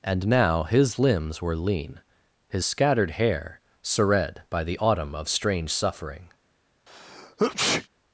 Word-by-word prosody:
And 95 0 -2
now 110 -10 +4
his 120 - +3
limbs 90 - +1
were 85 -2 -3
lean; 85 -1 -4 0.5
his 90 - -2
scattered 130 - +2
hair, 110 -9 -2 0.2
Sered 100 -2 +1
by 85 - -3
the 85 +3 -5
autumn 105 -10 0
of 80 +1 -7
strange 90 -7 0
suffering. 90 -1 -4
95 Hz, 120 wpm, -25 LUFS, 80-110 Hz, 0.5 s, now